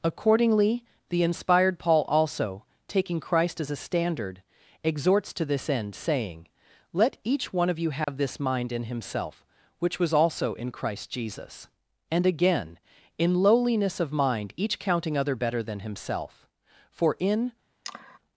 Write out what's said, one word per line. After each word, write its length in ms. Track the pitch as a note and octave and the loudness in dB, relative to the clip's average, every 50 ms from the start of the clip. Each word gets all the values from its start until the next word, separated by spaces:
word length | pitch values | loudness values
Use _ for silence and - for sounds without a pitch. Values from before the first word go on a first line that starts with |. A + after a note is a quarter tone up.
| - | -2
Accordingly 800 | E3+ - - - A3 A3 A3+ A#3 A3+ A3 G#3+ G#3 G#3 A#3 A#3+ _ _ _ _ _ _ | -2 -4 0 2 4 4 6 4 4 4 4 4 4 2 -2 _ _ _ _ _ _
the 120 | F3+ E3+ | 0 2
inspired 560 | E3+ E3+ E3+ - - - F3+ F3+ F#3 F#3+ F3+ | 2 2 0 -2 2 2 4 4 4 2 0
Paul 280 | - - F3 D#3+ D#3 - | 0 2 4 4 4 4
also, 580 | - D3 D#3 D#3+ D3+ - - C3 G2+ F#2+ G2+ _ _ _ _ _ | 2 2 2 2 2 0 -2 -2 -2 -2 -8 _ _ _ _ _
taking 320 | - - G3 F3+ - F3 E3 | -2 -2 -2 0 0 -4 -4
Christ 420 | - - F3+ E3 E3+ F3 - - | -2 0 2 2 2 0 -2 -6
as 80 | - C3+ | -6 -6
a 60 | D3 | -6
standard, 680 | - - - - E3+ E3+ F3 E3 B2 G#2+ F#2+ F#2 F#2 _ _ _ _ _ _ _ _ - | -8 -6 -2 -2 0 0 0 -2 -2 -4 -6 -8 -12 _ _ _ _ _ _ _ _ -4
exhorts 480 | D#3+ D#3 D3+ B2+ F3+ F#3+ G#3 G3+ - - | -2 -2 0 2 4 2 2 0 -2 -6
to 120 | - E3 | -4 -2
this 240 | C#3 C#3+ C3+ - - | 0 0 -2 0 -2
end, 240 | C#3 A#2+ G#2 G2+ G2 | -2 -2 -2 -4 -8
saying: 540 | - - - D3+ C3 A2+ F#2+ E2 E2 E2 _ _ _ _ _ _ _ _ _ | -6 -2 0 0 0 0 -4 -6 -12 -16 _ _ _ _ _ _ _ _ _
Let 260 | - E3+ G#3+ C#4+ - _ _ | 0 2 2 2 0 _ _
each 300 | A3 C4+ C4+ - - - | -2 -2 -2 -2 -4 -2
one 160 | F3+ F3 F3+ | 0 0 0
of 80 | F3 | 0
you 140 | D#3 E3 D#3+ | 0 -2 -2
have 260 | C3+ C#3+ D#3 D3 C#3 | -2 -2 -4 -4 -2
this 220 | C3 C#3+ B2+ - - | -2 -4 -4 -2 -4
mind 320 | C#3+ C3 C3 B2+ B2 A#2 | -2 -2 0 -2 -2 -2
in 140 | A#2+ A#2+ A#2+ | -4 -4 -4
himself, 600 | A2 B2 A#2+ - - - A#2 F2+ D#2+ - _ _ _ _ _ _ _ _ | -4 -6 -6 -6 -4 -4 -4 -4 -4 -8 _ _ _ _ _ _ _ _
which 220 | _ E3+ F3 - - | _ -2 -2 0 0
was 120 | F3+ D3+ | 0 4
also 440 | D#3+ D3 D#3+ E3 - - C#3+ A#2+ G2+ | 4 4 4 4 2 -2 -2 -2 -2
in 160 | - A#2+ B2 | -4 -6 -6
Christ 400 | - - - A#2 G#2 - - - | -4 -4 -4 -4 -4 -6 -8 -8
Jesus. 560 | - B2+ A#2 A2 - - - - - - - _ _ _ _ _ _ _ _ _ | -6 -6 -6 -6 -6 -10 -12 -14 -16 -20 -20 _ _ _ _ _ _ _ _ _
And 160 | D#3+ F3 F3 | 0 2 2
again: 540 | F#3 F3 C3+ F3 F#3 F3 B2+ F2 D#2+ E2+ _ _ _ _ - _ _ _ - | 2 2 2 2 2 2 0 -2 -6 -12 _ _ _ _ -20 _ _ _ 0
In 240 | E3 F3 F3+ F3+ F#3+ | 0 2 4 4 6
lowliness 560 | G3+ A3+ B3 A#3+ A#3+ A#3 G#3+ G3+ F#3+ - - | 6 6 6 4 2 2 2 0 0 0 -2
of 120 | E3+ C#3 | -2 0
mind 420 | D3 D3+ C#3 C3+ A#2+ G#2+ G#2 G2 - | 2 2 2 2 2 0 -4 -6 -4
each 220 | - F#3+ G#3+ - - | -4 -4 -4 -4 -4
counting 360 | - G3 F3 E3+ - E3 D3+ | 0 0 0 0 0 0 0
other 200 | C#3+ C#3 C#3+ C3+ | 0 0 0 -2
better 260 | A2+ B2 A#2 A#2 A#2+ | 0 -2 -2 0 -2
than 200 | A2 A2 G#2+ G2+ | -4 -4 -6 -6
himself. 640 | F#2 G#2+ G#2 - - - A2 F2 D2+ - _ _ _ _ _ _ _ _ _ - _ _ | -6 -6 -8 -8 -6 -4 -4 -4 -4 -8 _ _ _ _ _ _ _ _ _ -20 _ _
For 260 | _ - E3+ D#3+ - _ | _ 0 0 0 0 _
in 320 | F3 G3 G#3+ A3 A#3+ B3 _ _ _ _ _ _ _ - - - - - - _ _ _ _ | 0 0 0 0 -2 -4 _ _ _ _ _ _ _ -18 -18 -18 -20 -20 -20 _ _ _ _